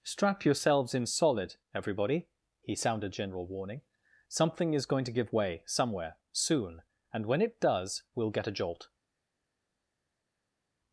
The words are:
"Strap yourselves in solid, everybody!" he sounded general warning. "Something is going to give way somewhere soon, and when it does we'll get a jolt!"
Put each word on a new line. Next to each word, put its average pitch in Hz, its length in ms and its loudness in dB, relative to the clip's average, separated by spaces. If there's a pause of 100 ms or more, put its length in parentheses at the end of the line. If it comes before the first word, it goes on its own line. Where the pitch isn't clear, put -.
"Strap - 420 0
yourselves 143 480 4
in 123 120 0
solid, 113 520 0 (160)
everybody!" 104 560 -2 (320)
he 107 140 -4
sounded 104 360 -2
general 92 360 -6
warning. 95 340 -8 (460)
"Something 160 460 0
is 139 120 0
going 135 200 0
to 120 60 -6
give 117 220 0
way 95 320 0
somewhere 92 520 -2 (140)
soon, 95 500 -2 (300)
and 110 140 -4
when 135 160 2
it 233 180 -2
does 98 440 0 (100)
we'll 110 160 0
get 104 180 -2
a 107 40 -2
jolt!" 92 380 -4 (2000)